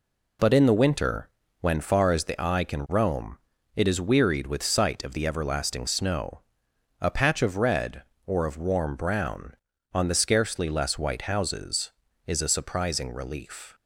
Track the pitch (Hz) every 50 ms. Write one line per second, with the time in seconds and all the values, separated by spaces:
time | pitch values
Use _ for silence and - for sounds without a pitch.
0 | _ _ _ _ _ _ _ _ 110 110 127 139 139 127 107 104 131 147 143 -
1 | - 62 55 55 - _ _ _ _ _ _ _ - 87 80 78 - - 98 98
2 | 98 92 85 78 - - - - 82 85 90 90 87 - - 73 71 - 87 107
3 | 110 92 73 64 57 53 60 _ _ _ _ _ _ _ _ - 104 95 90 90
4 | 87 95 127 139 131 95 78 69 67 67 73 71 - - - - 107 80 67 -
5 | - 69 67 76 76 78 73 80 76 67 69 71 - - - 65 62 - - -
6 | 92 95 90 73 53 50 50 - _ _ _ _ _ _ _ _ _ _ _ _
7 | - 90 - - 135 147 160 - 131 101 87 98 113 127 104 69 58 62 - 65
8 | - _ _ _ _ - 95 87 80 78 73 78 82 92 95 92 82 76 71 69
9 | 82 85 104 107 90 64 50 50 50 - - _ _ _ _ _ _ _ - 92
10 | 90 87 85 - - - 110 110 113 - - - 87 80 76 78 71 67 - -
11 | 76 71 64 - - - 98 104 92 - - 50 50 - - - - - _ _
12 | _ _ _ _ _ - 87 73 78 73 - 80 76 - - 90 90 87 80 -
13 | 67 64 58 64 67 64 76 71 60 - - - - - - _ _